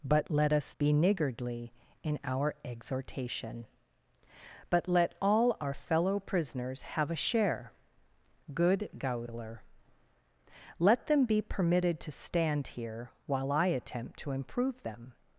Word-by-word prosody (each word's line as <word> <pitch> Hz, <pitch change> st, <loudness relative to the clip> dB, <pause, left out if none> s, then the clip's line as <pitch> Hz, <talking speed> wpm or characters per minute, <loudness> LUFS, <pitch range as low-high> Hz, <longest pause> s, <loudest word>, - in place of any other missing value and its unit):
But 150 Hz, +2 st, +3 dB
let 150 Hz, 0 st, +3 dB
us 150 Hz, -2 st, +2 dB
be 145 Hz, 0 st, +3 dB
niggardly 130 Hz, -, +1 dB, 0.3 s
in 150 Hz, -1 st, -1 dB
our 140 Hz, +3 st, 0 dB
exhortation, 120 Hz, -1 st, -6 dB, 1.0 s
but 175 Hz, 0 st, +2 dB
let 175 Hz, -1 st, +3 dB
all 220 Hz, +4 st, +4 dB
our 140 Hz, -2 st, -2 dB
fellow 175 Hz, +7 st, +1 dB
prisoners 130 Hz, -9 st, -3 dB
have 155 Hz, +1 st, -2 dB
a -, -, -1 dB
share: 165 Hz, -, +1 dB, 0.8 s
good 185 Hz, +6 st, +2 dB
gaoler 115 Hz, -3 st, -5 dB, 1.2 s
let 205 Hz, +8 st, +5 dB
them 295 Hz, -3 st, +5 dB
be 215 Hz, -2 st, +3 dB
permitted 175 Hz, -4 st, +1 dB
to 155 Hz, -, -5 dB
stand 150 Hz, -2 st, 0 dB
here, 115 Hz, 0 st, -8 dB, 0.2 s
while 135 Hz, 0 st, -1 dB
I 150 Hz, +5 st, +3 dB
attempt 125 Hz, -6 st, -3 dB
to 145 Hz, -, -5 dB
improve 245 Hz, -, -2 dB
them. 120 Hz, +3 st, -9 dB
150 Hz, 125 wpm, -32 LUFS, 125-180 Hz, 1.2 s, let